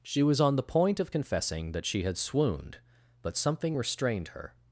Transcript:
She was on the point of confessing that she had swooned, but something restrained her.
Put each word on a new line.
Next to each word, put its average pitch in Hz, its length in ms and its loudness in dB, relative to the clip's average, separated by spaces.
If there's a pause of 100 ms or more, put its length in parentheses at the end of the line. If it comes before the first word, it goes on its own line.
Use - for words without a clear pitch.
She 143 200 2
was 147 180 4
on 143 140 6
the 131 80 2
point 190 360 2
of 180 120 -2
confessing 82 640 -2
that 82 120 -4
she 98 180 -2
had 92 140 -2
swooned, 80 640 -2 (420)
but 85 160 -4
something 156 400 -2
restrained 117 540 -2
her. - 240 -14 (180)